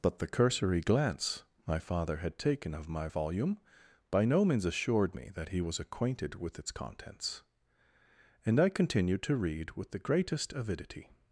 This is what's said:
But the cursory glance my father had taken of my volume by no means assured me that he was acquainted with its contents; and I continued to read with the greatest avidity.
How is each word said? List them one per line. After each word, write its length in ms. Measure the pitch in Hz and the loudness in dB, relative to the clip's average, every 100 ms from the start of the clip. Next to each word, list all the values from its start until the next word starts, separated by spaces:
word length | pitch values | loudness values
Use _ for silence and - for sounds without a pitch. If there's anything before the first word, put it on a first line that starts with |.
But 180 | 90 - | 0 0
the 80 | 85 | -4
cursory 540 | - 123 - 95 87 | 2 2 4 2 2
glance 600 | 80 120 139 71 - - _ _ - | 4 4 2 -2 -6 -6 _ _ -2
my 120 | 80 | -2
father 380 | - 87 82 76 | 0 -2 -2 -2
had 200 | 85 - | -4 -2
taken 360 | 147 139 82 | -2 0 -4
of 160 | 78 78 | -8 -6
my 180 | 80 80 | -6 -4
volume 520 | 80 78 90 156 208 _ - - _ _ | -4 -2 0 -2 -4 _ -20 -20 _ _
by 160 | 95 110 | 4 4
no 180 | 160 | 4
means 220 | 202 127 90 | 4 4 2
assured 500 | - - 110 95 | 0 2 4 2
me 160 | - 60 | 0 -10
that 160 | 87 82 | -8 -4
he 100 | 90 | -2
was 200 | 85 82 | -2 -4
acquainted 560 | 80 - 120 131 73 - | -8 -4 -2 -2 -6 -6
with 220 | 85 - | -8 -8
its 140 | - | -12
contents; 720 | - 62 - - - - - _ _ _ _ _ _ _ _ _ _ - | -10 -10 -12 -16 -10 -10 -10 _ _ _ _ _ _ _ _ _ _ 2
and 140 | 117 | 4
I 100 | 190 | 4
continued 520 | 190 170 107 90 98 | 4 2 4 2 2
to 120 | - 139 | 0 0
read 360 | 87 78 80 | 0 -2 -6
with 180 | - - | -8 -8
the 80 | - | -8
greatest 540 | - 160 185 156 - | 0 0 0 -4 -4
avidity. 580 | 143 113 78 71 73 - _ _ | -6 -4 -6 -6 -14 -16 _ _